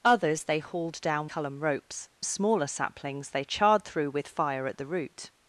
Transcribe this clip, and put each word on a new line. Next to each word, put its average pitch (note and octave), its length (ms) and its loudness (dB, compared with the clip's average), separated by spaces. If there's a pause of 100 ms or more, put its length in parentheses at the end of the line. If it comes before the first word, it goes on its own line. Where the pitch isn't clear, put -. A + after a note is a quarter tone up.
Others F3 420 4
they D#3 120 2
hauled E3 440 -4
down D3+ 280 -2
Cullum C#3+ 320 -6
ropes, - 500 -2 (140)
smaller G3 440 2
saplings C#3 640 -6
they C#3 120 -2
charred G#3 400 4
through D3 280 -2
with C#3+ 180 -2
fire C#3 360 0
at - 120 -4
the C#3 100 -8
root. D#3 420 -6 (200)